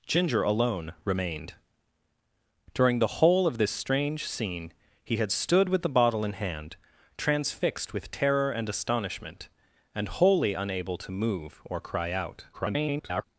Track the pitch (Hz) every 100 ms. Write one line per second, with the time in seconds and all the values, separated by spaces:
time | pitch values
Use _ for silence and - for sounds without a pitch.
0 | - 165 175 117 90 107 120 95 80 -
1 | 101 92 90 78 87 - _ _ _ _
2 | _ _ _ _ _ _ - - 127 123
3 | 110 - 165 185 180 117 104 - - 135
4 | 147 156 - - 104 87 82 _ _ _
5 | - 110 104 - - 180 185 180 165 127
6 | 120 110 107 98 98 78 76 - _ _
7 | _ - - 147 143 - 170 - - 101
8 | - - 139 139 139 113 107 - - 120
9 | 95 - - - - _ _ _ _ 107
10 | 104 - 190 190 113 90 101 95 90 90
11 | - 95 113 95 76 - - 87 - 90
12 | 85 92 90 - - - 101 104 151 143
13 | - - -